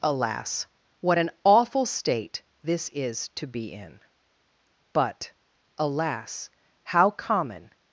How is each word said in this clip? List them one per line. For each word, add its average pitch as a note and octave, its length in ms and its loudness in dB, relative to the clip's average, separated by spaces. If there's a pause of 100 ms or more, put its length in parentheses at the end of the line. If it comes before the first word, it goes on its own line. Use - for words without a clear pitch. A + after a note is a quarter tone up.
Alas, B2+ 640 -2 (320)
what F3 200 2
an E3 140 0 (120)
awful A#3 420 6
state - 580 -2 (200)
this E3 260 -2
is B2+ 400 -4
to - 180 -10
be A2+ 260 -6
in! G2+ 260 -14 (920)
But, - 400 -2 (440)
alas, C#3+ 720 -4 (360)
how F3+ 260 4
common B2 600 -4 (220)